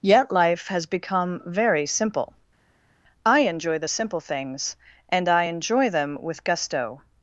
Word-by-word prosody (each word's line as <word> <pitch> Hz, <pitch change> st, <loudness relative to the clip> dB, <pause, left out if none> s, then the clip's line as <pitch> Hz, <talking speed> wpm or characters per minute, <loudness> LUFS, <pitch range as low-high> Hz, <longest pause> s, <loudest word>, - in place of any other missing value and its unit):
Yet 215 Hz, +7 st, +6 dB
life 170 Hz, -1 st, +3 dB
has 175 Hz, -4 st, -2 dB
become 180 Hz, +1 st, -2 dB
very 175 Hz, -4 st, +2 dB
simple. 215 Hz, +9 st, -1 dB, 0.9 s
I -, -, +7 dB
enjoy 165 Hz, -, 0 dB
the 160 Hz, -, -5 dB
simple 210 Hz, -2 st, -2 dB
things 135 Hz, -2 st, -5 dB, 0.3 s
and 180 Hz, -1 st, +1 dB
I 175 Hz, 0 st, +5 dB
enjoy 175 Hz, +10 st, +1 dB
them 145 Hz, -3 st, -1 dB
with 165 Hz, -1 st, -8 dB
gusto. 175 Hz, -2 st, -2 dB
175 Hz, 140 wpm, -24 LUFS, 160-195 Hz, 0.9 s, I